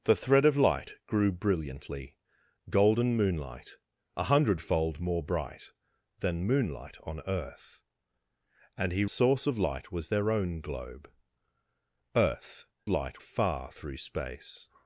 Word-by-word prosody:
The 110 - +7
thread 135 +2 +5
of 150 -2 +6
light 140 - +3
grew 105 -2 +2
brilliantly 75 -7 -3 0.5
golden 110 +4 +5
moonlight, 85 - -2 0.4
a - - 0
hundredfold 85 - +2
more 90 -1 -1
bright 75 -3 -4 0.6
than 90 0 -1
moonlight 105 - -1
on 80 0 -7
Earth. 95 -6 -6 0.9
And 90 -1 -1
he 100 +2 +2
source 130 +5 +3
of 140 -7 0
light 95 +2 -2
was 85 -3 -4
their 105 0 +1
own 90 -7 -1
globe, - - -9 1.1
Earth, - - +1 0.2
light - - -2
far 65 - -2
through 70 -4 -10
space! 60 -1 -6
95 Hz, 120 wpm, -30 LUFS, 80-110 Hz, 1.1 s, The